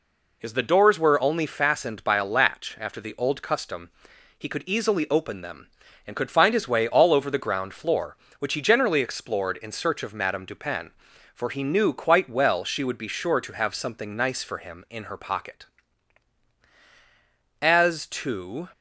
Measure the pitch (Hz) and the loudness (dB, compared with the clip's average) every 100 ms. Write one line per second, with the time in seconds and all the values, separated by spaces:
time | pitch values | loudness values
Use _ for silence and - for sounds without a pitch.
0 | _ _ _ _ 117 117 120 180 208 180 | _ _ _ _ -4 -4 4 6 6 6
1 | 160 143 135 170 151 - 147 147 123 107 | 4 4 2 0 -4 0 0 0 -4 -4
2 | - 104 101 117 127 - - - 107 - | 0 2 2 4 4 2 -14 -10 -10 -8
3 | 107 - 123 139 - 151 - 87 87 _ | -12 -4 -2 -2 -4 -4 -4 -10 -12 _
4 | - - _ _ - - - 214 220 196 | -20 -20 _ _ -8 -8 -4 -2 0 0
5 | 151 156 160 101 87 76 - _ - - | 2 0 0 -10 -10 -14 -20 _ -20 -18
6 | - 113 131 165 185 226 - 117 113 123 | -12 -6 0 4 4 4 0 0 4 6
7 | 170 147 139 139 110 95 95 - 160 131 | 6 6 2 -4 -2 -4 -6 -6 -2 -2
8 | 78 - _ _ 143 151 139 240 240 156 | -2 -12 _ _ -6 -2 4 4 4 2
9 | 120 - - 104 95 92 107 - 170 147 | 0 -6 -4 -2 0 -4 -10 -4 -2 -2
10 | 113 104 95 95 92 104 147 107 85 _ | -8 -2 -2 -2 -8 -10 -6 -6 -8 _
11 | _ - - - 120 139 139 185 202 - | _ -20 -20 -8 -6 -4 0 2 2 0
12 | - 175 - 117 135 90 98 - 131 113 | 2 2 2 2 2 2 -2 -4 -4 -4
13 | 110 - 175 143 - - 107 - 127 113 | -8 -6 0 0 -2 -4 -4 -2 -8 -8
14 | 104 107 131 127 - 87 92 85 - 113 | -10 -4 -4 -4 -8 -10 -10 -16 -14 -12
15 | 98 98 - 92 - - - _ _ _ | -10 -12 -4 -6 -6 -18 -20 _ _ _
16 | _ _ _ _ _ _ _ _ _ - | _ _ _ _ _ _ _ _ _ -20
17 | _ _ _ _ _ _ 151 170 175 160 | _ _ _ _ _ _ 4 6 4 0
18 | - - 143 104 90 120 180 _ | -10 -8 -4 -4 -6 -10 -10 _